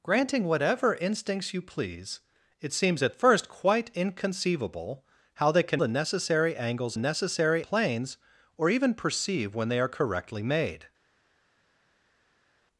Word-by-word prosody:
Granting 265 -5 +2
whatever 200 - +2
instincts 200 0 -3
you 180 - -4
please, 95 - -8 0.4
it 150 -2 -8
seems 170 -3 +2
at - - +1
first 250 -5 +5
quite 215 +5 +1
inconceivable 180 -7 -3 0.3
how 150 +1 +3
they 175 +1 +5
can 160 -3 -1
the 135 - +2
necessary 160 - +1
angles 120 -1 -4
necessary 160 - +1
planes, 150 - -1 0.4
or 160 +1 +2
even 255 +2 +3
perceive 115 - -2
when 115 -1 -2
they 120 +1 0
are 130 - +2
correctly 105 +1 -4
made. 150 +7 -2
165 Hz, 125 wpm, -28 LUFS, 130-195 Hz, 0.4 s, first